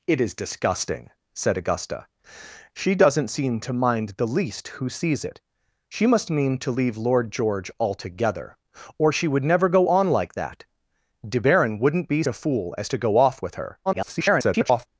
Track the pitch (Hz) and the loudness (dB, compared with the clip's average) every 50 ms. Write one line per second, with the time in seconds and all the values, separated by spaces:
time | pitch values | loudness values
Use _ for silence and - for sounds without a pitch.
0 | _ - 160 127 120 101 - - 101 - - - - 104 90 - - - 80 60 | _ 0 0 0 0 -2 -2 -8 -8 -8 -6 -2 -2 -2 -2 -2 -4 -6 -6 -8
1 | 58 - _ _ _ _ _ - - 110 92 92 87 - 87 85 - - - 60 | -10 -20 _ _ _ _ _ -4 -2 -2 -2 0 -2 -2 -4 -4 -4 -10 -10 -12
2 | - _ _ _ _ - - - - - - - - _ _ - - 180 196 185 | -12 _ _ _ _ -20 -20 -20 -20 -20 -20 -20 -20 _ _ -4 -2 -2 4 6
3 | 196 147 131 156 131 107 - - 139 131 117 110 - - 127 123 127 123 120 113 | 4 4 4 2 -2 -2 -4 -2 -2 -2 -2 -2 -4 -4 -2 0 0 2 2 0
4 | 110 101 98 - 123 110 123 185 190 113 - - - - - - 131 127 - - | -2 -6 -4 -4 -4 0 0 -2 -2 -2 -6 -10 -14 -14 -8 -6 -6 -6 -4 -4
5 | - 165 147 117 - - - - _ _ _ _ _ _ _ _ _ _ - - | -2 -2 -2 -2 -4 -8 -10 -12 _ _ _ _ _ _ _ _ _ _ -2 0
6 | 208 247 247 214 - - 160 147 139 135 131 127 - 135 120 131 127 123 107 110 | 2 4 4 2 0 0 -2 0 0 0 -2 -2 -4 -4 -2 0 0 0 -2 -2
7 | 110 120 127 123 120 107 - - 117 110 104 98 90 - - _ 117 104 98 - | 0 2 2 2 0 0 -2 -2 0 0 0 -2 -6 -10 -4 _ -2 -2 -2 -4
8 | - 98 87 90 113 110 92 85 62 - - _ _ _ _ - - - - - | -8 -12 -4 0 0 0 0 -2 -10 -12 -16 _ _ _ _ -20 -20 -20 -4 2
9 | 156 156 147 - 170 160 135 139 131 151 170 180 185 185 170 190 180 165 175 190 | 2 2 2 2 0 0 0 0 2 2 2 4 4 4 4 4 4 4 2 2
10 | 196 185 139 104 90 - - 98 82 64 - _ - _ _ _ _ _ _ _ | 2 2 2 0 0 -2 -4 -6 -6 -6 -8 _ -20 _ _ _ _ _ _ _
11 | _ _ _ _ - 104 113 120 101 135 170 185 143 113 107 101 117 147 147 180 | _ _ _ _ -10 -4 -2 2 4 4 4 4 2 0 0 0 0 2 2 0
12 | 160 - 147 151 156 135 113 - - 156 135 110 90 85 - - 104 - - 104 | -2 0 -2 0 0 -2 -4 -4 -4 -2 -2 -2 -2 -4 -6 -8 -6 -4 -4 -2
13 | 117 110 101 117 135 131 127 - - 87 - - 65 - - _ _ 190 185 - | 0 2 4 6 4 4 2 -2 -10 -8 -6 -8 -8 -8 -10 _ _ -4 -2 -2
14 | 190 - - - - 208 196 147 - 107 - - - - 123 120 - _ _ | -4 -6 -6 -2 2 2 2 4 4 2 2 2 2 2 2 0 0 _ _